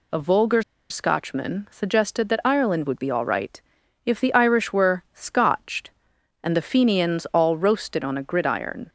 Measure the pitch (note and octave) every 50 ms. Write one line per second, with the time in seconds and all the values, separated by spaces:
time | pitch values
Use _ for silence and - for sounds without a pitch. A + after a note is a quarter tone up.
0 | _ _ - D#3+ C#3+ E3 F#3 G#3 A3 A3 A#3+ A3+ G#3+ _ _ _ _ _ - -
1 | - F3 D#3+ D#3+ - - - C3+ - - F3 G3 G3+ - - - - F#3 A3+ A3
2 | G#3+ - - - A3+ G#3 A3+ - - B3+ C#4 C#4+ C4 G#3+ F3 D#3+ D3 C#3+ C3 -
3 | C3 C3+ B2 A#2 A#2+ A2+ G2+ G2 G2+ - - - _ _ _ _ _ _ _ _
4 | _ A#3 A#3 - - B3+ - B3 A#3+ A#3+ A#3 A#3 - - - G3 F#3+ F#3 F#3 F3+
5 | _ _ _ - - - - B3 A#3 D3 - - _ - - - - - _ _
6 | _ _ _ _ _ _ _ _ - F3 E3 E3 D#3+ - - B3+ B3+ A#3 G3+ F#3
7 | E3+ E3+ E3+ E3+ - - - E3+ D#3+ E3 E3 D#3 F3 G3+ A3 - - - - D#3
8 | C#3 C#3 C3+ C#3 C3+ - - F3 D3+ C#3 A#2 F2+ A1 - - F2+ - E3